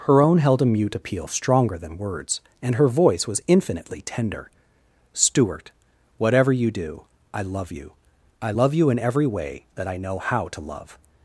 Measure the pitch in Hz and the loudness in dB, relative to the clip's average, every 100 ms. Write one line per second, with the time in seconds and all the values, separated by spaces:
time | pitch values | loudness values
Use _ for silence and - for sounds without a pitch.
0 | - 139 151 175 143 131 131 107 104 - | 6 6 6 4 4 4 4 2 0 -4
1 | - 92 78 - - 127 120 80 80 82 | -8 -10 -8 -6 2 2 2 -2 -10 -10
2 | 101 85 67 - _ _ 123 120 143 127 | -8 -8 -8 -10 _ _ -4 2 2 4
3 | 170 87 - 98 - 180 - 82 - - | 2 2 -4 -6 4 4 4 -8 -8 -12
4 | - - 110 73 - _ _ _ _ _ | -8 -4 -4 -6 -12 _ _ _ _ _
5 | _ - - - 104 78 - _ _ _ | _ -2 2 4 2 0 -14 _ _ _
6 | _ _ 110 123 135 131 113 107 80 76 | _ _ 4 4 4 2 0 -2 -8 -10
7 | _ _ _ 104 95 98 92 73 71 _ | _ _ _ -8 -6 -6 -8 -12 -14 _
8 | _ _ _ _ 113 107 135 160 151 120 | _ _ _ _ -4 2 2 4 2 2
9 | 117 131 147 98 73 69 _ - 95 92 | 0 0 -2 -2 -8 -12 _ -10 -8 -6
10 | 95 95 - 120 80 - 76 71 71 - | -8 -8 -4 -4 -4 -10 -12 -14 -16 -20
11 | _ _ | _ _